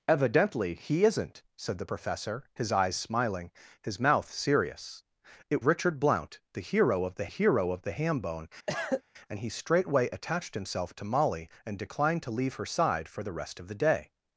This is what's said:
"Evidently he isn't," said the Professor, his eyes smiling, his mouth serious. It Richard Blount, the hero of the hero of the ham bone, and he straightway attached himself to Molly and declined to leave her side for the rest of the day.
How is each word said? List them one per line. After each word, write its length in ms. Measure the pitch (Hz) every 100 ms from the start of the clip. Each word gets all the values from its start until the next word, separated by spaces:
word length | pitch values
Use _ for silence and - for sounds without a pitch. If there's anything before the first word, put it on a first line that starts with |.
| -
"Evidently 640 | 156 131 135 202 123 92
he 320 | 85 - 156
isn't," 380 | 208 156 80 - _
said 220 | - - 92
the 80 |
Professor, 600 | 95 104 104 85 - 117 -
his 160 | - 113
eyes 240 | 101 92
smiling, 560 | - - 113 120 92 87 - - -
his 160 | - 95
mouth 320 | 135 127 -
serious. 720 | - - 143 80 - - - _ _ - - _
It 100 | 147
Richard 340 | 120 170 180 143
Blount, 420 | 143 98 78 - _
the 60 | -
hero 440 | 95 208 160 95
of 120 | 90 -
the 100 | 98
hero 440 | - 208 123 90
of 120 | 90
the 100 | -
ham 280 | 92 160 143
bone, 280 | 90 82 80 - - - - 262 _ - -
and 120 | 104
he 80 | 110
straightway 580 | - - 170 185 139 123
attached 440 | - - 170 -
himself 400 | 107 95 95 90
to 100 | -
Molly 460 | 104 127 151 82 82 - -
and 100 | 101
declined 460 | 98 - 147 165
to 80 | -
leave 240 | 113 131
her 120 | - 101
side 420 | - 160 85 82
for 160 | -
the 100 | 101
rest 240 | 82 73 -
of 80 | 90
the 80 |
day. 380 | 104 151 107 - _ _